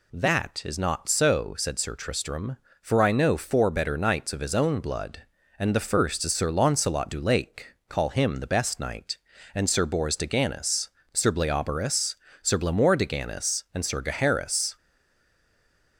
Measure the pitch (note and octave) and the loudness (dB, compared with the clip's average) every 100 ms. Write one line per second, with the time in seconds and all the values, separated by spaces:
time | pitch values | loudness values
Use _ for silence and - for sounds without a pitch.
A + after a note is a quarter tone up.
0 | _ F2 C3+ D#3 - - - D#2 F#2 D2+ | _ -2 0 0 -2 -10 -8 -2 -2 -2
1 | - - D3+ E2+ G#1 G1+ - C2+ - - | -2 2 4 4 0 -4 -4 -4 -6 -8
2 | - - - D2+ G#2+ C3 _ _ - A2+ | -8 -6 -6 -6 -6 -8 _ _ 2 4
3 | G#2+ A2+ D#3+ E2+ - C3 G#2+ E2 D#2 D2 | 6 4 2 2 2 4 4 2 -2 0
4 | G#2+ E2 - D2 C#2+ G#2 D#3 C3 D2+ B1 | 0 0 -4 -6 -2 0 2 0 -4 -6
5 | G1+ - - _ _ _ G2+ G#2+ - G2+ | -6 -12 -20 _ _ _ 0 0 2 2
6 | F2 - D#2+ - E2 E2+ C#3 D3 G#2+ D2 | 2 -2 -4 -2 0 2 2 2 0 -2
7 | B1+ D2+ E2 B2 - - - _ _ - | -2 -2 2 2 0 -16 -20 _ _ -2
8 | D2+ B2+ C3 C2+ C2+ G2+ B2 - B1+ A1+ | 0 2 0 -2 -2 -2 -2 -6 -8 -8
9 | - - _ - - G2+ G2 - E2 E2+ | -10 -12 _ -20 -8 -2 0 2 2 0
10 | D#2 - D#2+ A#2+ C#3 - - - - _ | 0 -2 -2 0 0 -2 -4 -4 -6 _
11 | _ - A#2+ E2+ D#2+ C#2+ C#2+ D2 A#2 - | _ 2 2 2 0 0 0 -2 -2 -2
12 | - - - - - F#2+ E2+ F2 D3 F3 | -4 -8 -18 -6 -2 0 2 4 4 4
13 | G2 C#2+ A#1+ G1+ - - - F2+ - C#2 | 0 -2 -4 -4 -4 -4 -6 -6 -4 -4
14 | C2+ - C#3 G#2 G1+ - - - _ _ | -4 0 2 2 -2 -4 -4 -8 _ _
15 | _ _ _ _ _ _ _ _ _ | _ _ _ _ _ _ _ _ _